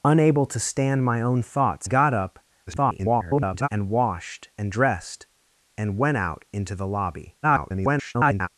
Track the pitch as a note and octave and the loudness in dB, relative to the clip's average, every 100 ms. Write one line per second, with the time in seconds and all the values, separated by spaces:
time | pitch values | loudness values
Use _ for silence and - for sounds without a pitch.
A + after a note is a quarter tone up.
0 | C#3+ D#3+ D#3 D3 C3+ A#2 - - C3+ C3+ | 4 6 6 4 2 -2 -4 -2 0 2
1 | B2 A#2 A#2 B2+ A2+ C#3+ B2+ D#2 F#2+ B2+ | 2 2 2 0 0 0 0 0 0 2
2 | D3 A2+ F#2 - _ _ - - C3+ - | 2 2 -4 -8 _ _ -10 0 0 2
3 | G2 A#2+ F2+ C#3+ G2+ F2+ A#2 G#2+ G2 A2+ | 0 0 0 0 0 -2 -4 -2 -2 0
4 | A#2+ E2+ - - - - G#2 G2+ C3 F#2 | 0 -2 -10 -18 -18 -8 -4 0 0 0
5 | - - - _ _ _ _ - G#2+ G2 | -8 -18 -20 _ _ _ _ -6 -4 0
6 | C#3+ C3+ F2+ C#2+ _ G#2 F#2+ F#2+ F#2+ G2+ | 0 0 -2 -6 _ -8 -6 -6 -4 -2
7 | F#2+ D#2 E2+ _ D3+ C#3+ - F#2+ G2+ C#3+ | -4 -6 -18 _ 2 2 0 -2 0 -2
8 | - A#2+ - G2 F2+ | -2 0 0 0 -4